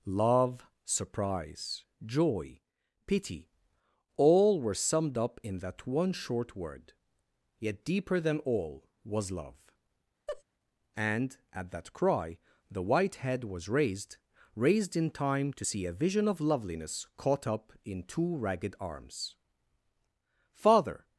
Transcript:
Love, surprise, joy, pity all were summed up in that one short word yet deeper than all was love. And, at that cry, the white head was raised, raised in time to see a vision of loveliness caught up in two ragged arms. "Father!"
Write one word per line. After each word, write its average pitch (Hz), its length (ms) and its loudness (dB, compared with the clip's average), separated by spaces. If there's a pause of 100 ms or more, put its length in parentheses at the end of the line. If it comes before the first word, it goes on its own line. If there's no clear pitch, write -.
Love, 123 600 2 (180)
surprise, - 1000 -4 (180)
joy, 113 560 0 (460)
pity - 440 -2 (680)
all 185 420 8
were 113 140 0
summed 160 440 0
up 117 260 -2
in 95 160 -6
that 92 280 -8
one 160 240 0
short 120 440 -4
word 76 380 -10 (680)
yet 107 260 -6
deeper 185 340 0
than 156 200 0
all 85 500 -2 (140)
was 104 280 -2
love. 76 440 -10 (1200)
And, 110 420 -2 (160)
at 92 160 -10
that - 240 -12
cry, 101 460 0 (300)
the 98 120 -4
white 147 340 2
head 127 280 -4
was 95 260 -8
raised, 110 480 -2 (380)
raised 175 400 4
in 165 160 0
time 139 420 0
to - 120 -8
see 95 220 -4
a 85 60 -2
vision 190 340 0
of 160 140 0
loveliness 104 680 -2 (100)
caught 139 280 0
up 110 280 -4 (100)
in 95 200 -6
two 175 320 -2
ragged 98 440 -4
arms. 73 560 -10 (1160)
"Father!" 165 540 4 (140)